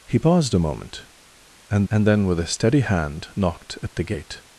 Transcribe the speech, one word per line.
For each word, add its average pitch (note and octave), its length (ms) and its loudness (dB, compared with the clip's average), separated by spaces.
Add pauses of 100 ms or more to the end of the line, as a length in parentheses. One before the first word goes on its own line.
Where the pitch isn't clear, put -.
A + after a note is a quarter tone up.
He B2 140 0
paused D#3+ 340 2
a F#2+ 60 4
moment, C#2 460 -4 (640)
and G2+ 200 2
and G#2+ 180 2
then G#2 200 4
with F2+ 140 2
a E2 60 -2
steady B2 360 2
hand D#2+ 540 -2
knocked F#2 460 -2
at - 140 -10
the - 80 -4
gate. - 380 -8 (160)